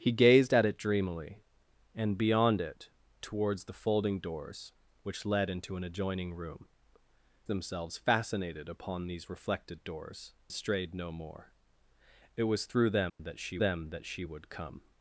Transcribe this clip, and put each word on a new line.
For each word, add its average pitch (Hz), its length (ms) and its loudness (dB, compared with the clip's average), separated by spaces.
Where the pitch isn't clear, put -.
He 127 100 4
gazed 123 400 10
at 117 140 8
it 104 140 0
dreamily, 92 580 0
and 107 240 0
beyond 110 420 4
it 78 300 -8
towards 104 440 -2
the - 140 -16
folding 104 400 2
doors, 78 540 -10
which - 240 -8
led 101 200 2
into 92 280 -6
an 90 80 -6
adjoining 90 500 -4
room. 82 320 -10
Themselves 90 500 -6
fascinated 92 680 -2
upon 87 400 -6
these 87 200 -8
reflected 90 540 -6
doors, 80 520 -12
strayed 92 420 -4
no 87 160 -6
more. 80 440 -12
It 117 80 -2
was 110 220 0
through 117 240 4
them 95 340 0
that 85 160 -10
she - 180 -8
them 85 340 0
that 82 160 -10
she - 180 -8
would 78 280 -12
come. 71 320 -12